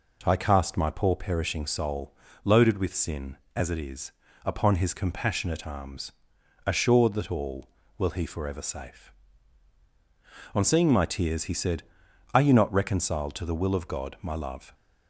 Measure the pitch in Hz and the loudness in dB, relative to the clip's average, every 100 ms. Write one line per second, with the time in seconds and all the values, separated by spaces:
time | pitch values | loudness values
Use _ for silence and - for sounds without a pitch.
0 | _ _ - 92 - 95 90 - 78 - | _ _ 0 0 4 4 4 -2 -2 0
1 | 98 87 - 85 80 80 73 - 76 71 | 0 0 -2 -2 -2 -4 -6 -4 -4 -4
2 | 69 _ - - 98 110 113 98 92 - | -8 _ -20 -8 4 6 6 4 -4 -4
3 | - 76 67 67 _ - 85 82 71 67 | -6 -6 -8 -12 _ -6 -2 -2 -6 -10
4 | - _ _ _ 98 - 104 92 90 - | -14 _ _ _ -8 2 2 4 0 -2
5 | 92 - 110 - 87 80 76 71 69 69 | -4 -2 -4 -2 -4 -6 -8 -10 -12 -12
6 | - _ _ _ _ _ - 87 - 123 | -16 _ _ _ _ _ -4 -2 4 4
7 | 117 104 95 85 71 67 - _ _ - | 4 0 -4 -4 -4 -8 -14 _ _ -2
8 | 92 90 82 - 73 71 - 73 64 - | -2 -2 -6 -6 -8 -8 -10 -10 -16 -20
9 | - _ _ _ _ _ _ _ _ _ | -20 _ _ _ _ _ _ _ _ _
10 | _ _ _ - - 104 98 160 170 113 | _ _ _ -20 -4 0 2 4 4 4
11 | 82 - 82 80 - 85 92 82 - _ | 2 0 -2 -2 -4 -4 -2 -4 -6 _
12 | _ _ _ 127 143 123 101 95 95 92 | _ _ _ 2 6 6 6 2 0 -2
13 | - 78 73 - 85 82 95 95 80 73 | -2 -4 -4 -6 -6 -2 0 -2 -4 -8
14 | 69 - 90 78 69 65 - _ _ _ | -8 -10 -8 -6 -8 -10 -18 _ _ _